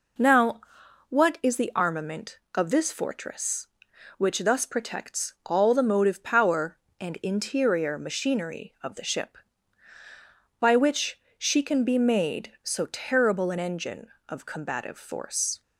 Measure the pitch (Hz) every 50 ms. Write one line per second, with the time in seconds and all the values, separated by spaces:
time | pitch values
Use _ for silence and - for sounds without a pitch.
0 | _ _ _ - 233 269 269 247 233 233 - - - _ - - - - - _
1 | _ _ 254 269 320 339 320 - - 254 240 - 240 - - 180 180 175 165 156
2 | 156 151 160 165 - - - _ _ _ - 185 180 165 214 311 311 - - -
3 | - 143 - - - - - - - - - - - _ _ _ _ _ _ -
4 | - - - _ 190 190 - - 180 202 247 262 - - - 233 226 - - -
5 | - - - - - - _ _ _ - 170 185 202 220 247 269 254 226 202 202
6 | 202 196 185 - _ - - 233 226 180 165 160 151 165 - _ _ _ _ _
7 | 190 175 165 - - 190 196 208 - - - 269 269 240 180 165 160 147 151 143
8 | 147 156 - - - 269 269 220 170 165 160 - - - _ _ - 143 - -
9 | - - - 160 - _ _ - _ _ _ _ _ _ _ _ _ - - -
10 | - - - - - - _ _ _ _ _ _ 233 233 233 247 269 294 294 -
11 | - - - _ _ _ _ _ - - - 294 285 - 302 269 240 247 254 247
12 | 240 240 233 208 170 151 - - - - - _ _ - - - 165 - - -
13 | - - 262 262 247 220 196 185 185 180 180 175 175 180 180 170 - - 101 -
14 | - _ _ _ _ - 160 160 - - - 160 151 139 135 127 - - - -
15 | - - - - - - - - - - - - _ _ _